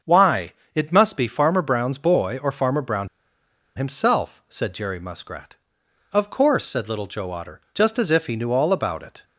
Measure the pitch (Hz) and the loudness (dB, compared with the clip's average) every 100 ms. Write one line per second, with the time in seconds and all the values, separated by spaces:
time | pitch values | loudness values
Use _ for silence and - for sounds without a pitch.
0 | - 175 190 110 85 _ _ 156 151 180 | 4 6 6 2 -6 _ _ -4 2 4
1 | 214 - 120 - 147 185 143 123 123 139 | 4 2 -2 2 2 2 0 0 0 0
2 | 170 165 95 131 143 - 131 143 123 104 | 2 2 2 -2 -4 0 0 0 -2 -4
3 | 101 _ _ _ _ _ _ - 135 - | -4 _ _ _ _ _ _ -8 -8 0
4 | 233 190 82 _ _ - 107 90 101 90 | 0 2 -2 _ _ -6 -6 -4 -6 -6
5 | 90 85 - 80 - - _ _ _ _ | -10 -14 -14 -14 -16 -20 _ _ _ _
6 | _ 208 202 - 285 269 - 131 104 107 | _ -2 -2 2 2 2 -2 -6 -4 -6
7 | 98 - 92 87 85 78 _ - 220 - | -6 -8 -8 -8 -12 -18 _ 0 0 0
8 | 185 160 - 113 117 123 160 185 101 80 | 0 0 0 -6 -2 0 0 0 -2 -6
9 | 73 - _ | -12 -20 _